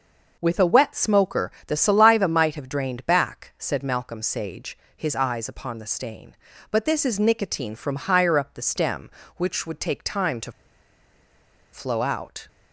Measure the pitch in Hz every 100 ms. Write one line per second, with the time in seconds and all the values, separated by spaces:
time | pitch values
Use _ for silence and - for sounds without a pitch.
0 | _ _ _ _ 170 175 180 226 277 -
1 | - 208 190 - 90 - - 151 - 202
2 | 220 226 196 165 160 151 127 143 131 120
3 | - 175 123 - - _ - 139 135 127
4 | 123 110 - 123 101 101 - - _ _
5 | 151 127 135 120 113 - 135 113 107 -
6 | 120 107 - _ - - - 214 262 311
7 | 269 196 214 220 196 - 113 110 147 135
8 | - 180 180 151 135 - - - 151 78
9 | 101 - - - 180 - 165 156 180 143
10 | - 202 180 120 - - _ _ _ _
11 | _ _ _ _ _ _ _ - 131 117
12 | 131 113 82 - - _ _